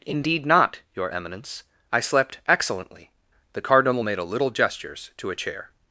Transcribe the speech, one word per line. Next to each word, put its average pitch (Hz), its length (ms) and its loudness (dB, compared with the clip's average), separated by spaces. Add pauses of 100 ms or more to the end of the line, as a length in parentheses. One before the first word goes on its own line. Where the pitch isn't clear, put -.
"Indeed 147 400 -2
not, 160 360 4 (140)
your 92 160 -4
Eminence. 87 520 -10 (280)
I 117 80 2
slept - 480 0
excellently." 98 640 -2 (420)
The 101 80 -6
Cardinal 131 420 4
made 104 180 -2
a 87 60 -4
little 123 260 -2
gestures - 680 -4
to 98 140 -6
a 87 40 -4
chair. - 360 -8 (200)